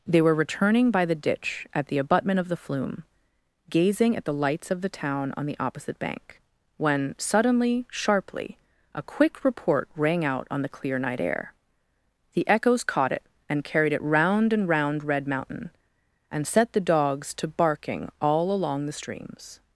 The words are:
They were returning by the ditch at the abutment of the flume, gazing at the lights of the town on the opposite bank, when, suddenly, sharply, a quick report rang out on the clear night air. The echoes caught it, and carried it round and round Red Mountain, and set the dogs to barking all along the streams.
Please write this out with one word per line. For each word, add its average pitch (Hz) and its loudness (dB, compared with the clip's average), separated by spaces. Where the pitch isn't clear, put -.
They 170 4
were 160 4
returning 208 2
by 190 2
the 165 0
ditch - -4
at 143 -2
the 143 -2
abutment 180 2
of 180 -2
the 175 -4
flume, - -6
gazing 202 4
at - -6
the 151 -2
lights 147 -2
of 180 -2
the 190 -4
town 139 -4
on 143 -4
the 147 -4
opposite - -6
bank, - -10
when, 143 0
suddenly, 240 2
sharply, - -2
a 147 -6
quick - 0
report 180 0
rang 160 0
out 131 -2
on 139 -4
the 135 -6
clear 135 -6
night 127 -4
air. - -4
The 175 0
echoes 240 2
caught 135 0
it, - -4
and 147 -2
carried 156 2
it 147 -2
round 185 2
and 208 0
round 151 0
Red 143 -2
Mountain, - -6
and 147 -4
set 226 2
the - 0
dogs 147 0
to - -6
barking 151 -2
all 160 2
along 147 -2
the 143 -6
streams. - -14